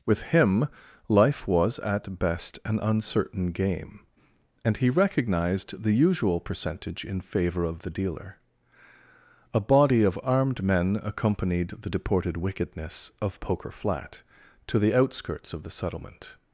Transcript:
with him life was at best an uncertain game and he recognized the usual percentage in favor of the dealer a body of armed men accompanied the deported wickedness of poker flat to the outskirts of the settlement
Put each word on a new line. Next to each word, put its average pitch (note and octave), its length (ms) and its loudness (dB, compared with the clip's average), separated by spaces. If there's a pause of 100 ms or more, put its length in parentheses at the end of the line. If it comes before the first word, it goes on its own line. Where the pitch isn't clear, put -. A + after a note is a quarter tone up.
with G#2+ 180 2
him B2+ 440 4 (400)
life A2 400 4
was F#2 320 2
at G2+ 400 -6
best - 460 -2
an A2 140 0
uncertain G#2+ 680 0
game F2+ 580 -4 (600)
and A2 120 2
he B2+ 120 2
recognized G#2 960 0
the G#2+ 100 2
usual A#2+ 460 2
percentage - 680 -6
in F#2+ 160 -4
favor F2 420 -2
of E2 180 -4
the - 80 -8
dealer F#2 480 -6 (1160)
a A2+ 60 2
body C3+ 440 6
of F#2+ 200 2
armed C3 400 0
men F#2+ 400 2
accompanied F2+ 680 0
the - 200 -10
deported F2+ 500 -2
wickedness E2+ 840 -6
of G2+ 200 -4
poker - 320 -4
flat - 500 -6 (460)
to A#2+ 100 0
the G#2 160 4
outskirts - 600 0
of D#2 100 -10
the F2 80 -12
settlement - 640 -8 (180)